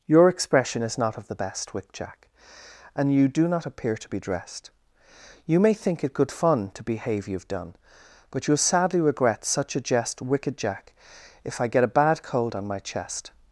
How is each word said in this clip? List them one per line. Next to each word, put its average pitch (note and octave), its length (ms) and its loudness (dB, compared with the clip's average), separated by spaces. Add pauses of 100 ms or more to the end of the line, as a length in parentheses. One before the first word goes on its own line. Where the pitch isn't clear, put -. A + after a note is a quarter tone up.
"Your E3 220 8
expression C3 540 0
is A2+ 160 -4
not A2+ 200 -2
of G#2+ 100 -14
the G2 80 -8
best, - 400 -8
wick - 180 -10
Jack, - 360 -14 (680)
And C#3 180 0
you C#3 140 6
do D#3 200 0
not F3 180 -2
appear A2+ 300 -4
to - 120 -16
be G2+ 120 -6
dressed. - 500 -8 (760)
You E3 140 2
may G#3+ 140 4
think F3 300 -4
it C3+ 100 -4
good C#3 180 0
fun B2 400 0
To - 120 -16
behave A2 440 -4
you've F#2+ 200 -8
done; F2 280 -8 (540)
But - 180 -6
you'll D3 100 2
sadly F3+ 420 2
regret C3+ 460 2
such - 300 -4
a C#3 40 -2
jest, A#2+ 420 -2
wicked C3 360 -4
Jack, - 340 -6 (520)
If - 160 -8
I B2 80 0
get B2+ 160 4
a A#2+ 40 2
bad D3+ 340 2
cold A#2 320 -2
on G2+ 140 -8
my G2 120 -6
chest - 520 -10 (200)